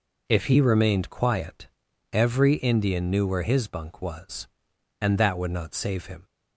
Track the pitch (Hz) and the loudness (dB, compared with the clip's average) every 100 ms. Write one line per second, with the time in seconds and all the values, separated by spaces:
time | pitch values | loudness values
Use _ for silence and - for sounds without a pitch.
0 | _ _ _ 107 - 147 131 110 110 101 | _ _ _ 0 4 4 4 4 4 2
1 | 90 - 123 104 82 _ - _ _ _ | -2 -2 -2 -2 -6 _ -20 _ _ _
2 | _ 104 117 123 139 151 127 113 101 90 | _ 0 0 4 2 2 0 0 2 0
3 | 90 98 98 92 85 135 110 82 80 - | 0 0 0 -2 0 -2 -2 -8 -10 -8
4 | 90 80 - - - _ _ _ _ _ | -8 -8 -14 -16 -16 _ _ _ _ _
5 | 104 98 104 90 90 87 80 - 107 95 | 0 2 2 0 -4 -4 -6 -6 -4 -4
6 | - 85 _ _ _ | -8 -16 _ _ _